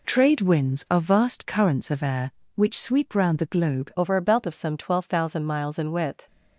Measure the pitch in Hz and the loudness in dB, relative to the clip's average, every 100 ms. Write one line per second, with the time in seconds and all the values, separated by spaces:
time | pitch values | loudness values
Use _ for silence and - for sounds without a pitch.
0 | - 247 269 302 185 160 131 135 - 175 | 0 4 4 4 4 2 2 -2 0 -2
1 | 165 202 247 - - 214 196 135 - 139 | 4 2 2 -2 -6 0 2 0 -2 -4
2 | 143 131 127 _ - - 208 - - 262 | -2 -2 -6 _ -12 -2 0 0 0 -2
3 | 294 202 180 156 160 175 165 131 135 - | 0 0 2 2 0 0 0 0 -4 -4
4 | 175 190 180 233 180 - 160 151 - 180 | 0 0 2 2 0 -6 -6 -6 -2 -2
5 | - 170 165 160 151 151 147 147 151 170 | 0 -2 -2 -4 -4 -4 -4 -4 -4 -2
6 | 151 - _ _ _ | -4 -6 _ _ _